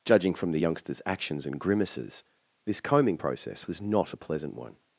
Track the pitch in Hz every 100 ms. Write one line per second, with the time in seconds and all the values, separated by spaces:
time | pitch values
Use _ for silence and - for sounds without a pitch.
0 | - 110 92 87 90 78 82 80 - 69
1 | - 95 - 73 71 69 92 104 95 -
2 | 53 - _ _ _ _ - 101 - 143
3 | 127 85 71 64 - - - 85 101 104
4 | - - - 78 76 57 58 - _